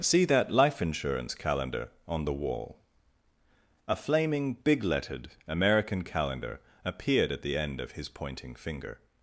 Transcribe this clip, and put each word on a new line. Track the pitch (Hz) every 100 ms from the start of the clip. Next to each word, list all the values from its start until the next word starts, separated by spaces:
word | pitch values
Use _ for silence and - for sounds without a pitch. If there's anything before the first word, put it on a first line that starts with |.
"See | - 170
that | 170 135 104
life | 117 147 -
insurance | 85 76 71 65 60
calendar | - 78 69 65 60 60 _ -
on | 82
the | 73
wall!" | 71 71 58 55 - _ _ _ _ _ _ _ _ _ _ -
A |
flaming, | 110 - 156 160 147 139
big | 123 151 147
lettered, | 98 71 - 67 64 -
American | - 82 98 107 107 95
calendar | 85 85 71 65 58 55 _ _
appeared | 92 - - 131 76
at | 69
the | 73 71
end | 76 67
of | 60 -
his | 71
pointing | - 73 65 65
finger. | 58 - 73 60 53 _ _